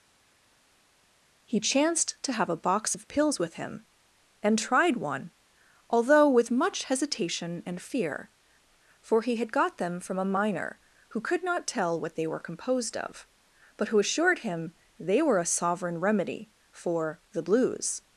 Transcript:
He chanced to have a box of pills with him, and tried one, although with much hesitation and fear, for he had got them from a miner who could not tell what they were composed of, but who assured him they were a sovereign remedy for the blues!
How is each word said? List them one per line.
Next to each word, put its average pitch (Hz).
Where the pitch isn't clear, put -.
He 214
chanced 311
to 269
have 214
a 170
box 208
of -
pills 294
with 170
him, -
and 214
tried 277
one, 143
although 285
with 240
much 320
hesitation 175
and 180
fear, -
for 220
he 240
had 226
got 330
them 175
from 185
a 190
miner 196
who 226
could 339
not 359
tell 170
what 156
they 160
were 151
composed 233
of, -
but 214
who 214
assured 311
him 170
they 190
were 262
a 170
sovereign 175
remedy 190
for 160
the 165
blues! 185